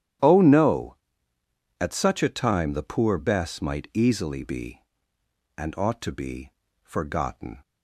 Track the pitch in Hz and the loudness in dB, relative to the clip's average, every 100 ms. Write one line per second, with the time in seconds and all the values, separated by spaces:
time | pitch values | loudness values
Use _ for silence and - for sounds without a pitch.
0 | _ _ 139 190 170 147 147 71 60 _ | _ _ 4 8 8 8 6 0 -6 _
1 | _ _ _ _ _ _ _ _ - - | _ _ _ _ _ _ _ _ -6 0
2 | 196 190 - - 120 95 78 73 73 - | -2 0 -4 -2 0 0 -2 -4 -6 -2
3 | 113 90 71 101 82 - 76 73 - 107 | 0 0 -2 -2 -4 -6 -6 -6 -6 0
4 | 123 101 78 67 62 65 60 - _ _ | 0 0 -6 -8 -8 -10 -10 -16 _ _
5 | _ _ _ _ _ - 78 90 104 117 | _ _ _ _ _ -10 -10 -4 -4 -4
6 | - 71 65 64 69 _ _ _ _ - | -10 -8 -10 -10 -14 _ _ _ _ -8
7 | 73 82 65 - - 58 _ _ | -4 -4 -4 -8 -16 -16 _ _